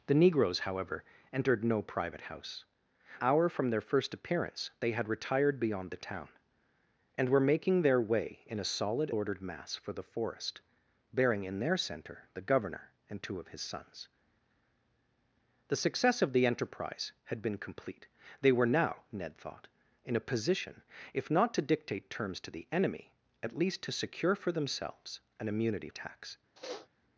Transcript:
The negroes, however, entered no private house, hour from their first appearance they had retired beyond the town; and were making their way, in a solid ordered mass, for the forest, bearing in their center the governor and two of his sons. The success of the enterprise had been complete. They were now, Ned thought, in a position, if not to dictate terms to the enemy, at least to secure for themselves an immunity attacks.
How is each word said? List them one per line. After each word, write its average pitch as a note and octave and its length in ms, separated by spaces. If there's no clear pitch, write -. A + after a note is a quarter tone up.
The C#3 60
negroes, C#3+ 460
however, F#2+ 440
entered B2+ 320
no A2+ 180
private E2+ 400
house, - 440
hour D3+ 300
from C3 200
their A2 120
first - 320
appearance - 560
they A#2 120
had A2 160
retired C3+ 520
beyond G2+ 300
the F#2 60
town; F2 340
and C3 100
were C3+ 140
making E3 400
their C3 180
way, G#2 460
in A2 120
a G2 60
solid A#2+ 500
ordered G2+ 280
mass, E2+ 360
for - 160
the F#2 100
forest, - 560
bearing A2+ 320
in G2 140
their E3 180
center - 560
the F#2 80
governor G2+ 500
and G2+ 120
two F#2+ 180
of D2+ 80
his - 140
sons. - 480
The C#3 80
success - 440
of C#3 120
the B2+ 120
enterprise - 680
had A2+ 160
been G#2 140
complete. - 520
They C3+ 100
were B2 140
now, C#3 440
Ned F2 280
thought, - 300
in A#2 140
a - 100
position, C3 540
if - 160
not G3 240
to F3+ 80
dictate C#3 480
terms F#2+ 320
to - 100
the - 220
enemy, D3+ 400
at - 140
least F3+ 280
to C3 80
secure E3+ 440
for - 160
themselves - 680
an A2 80
immunity G#2 400
attacks. - 500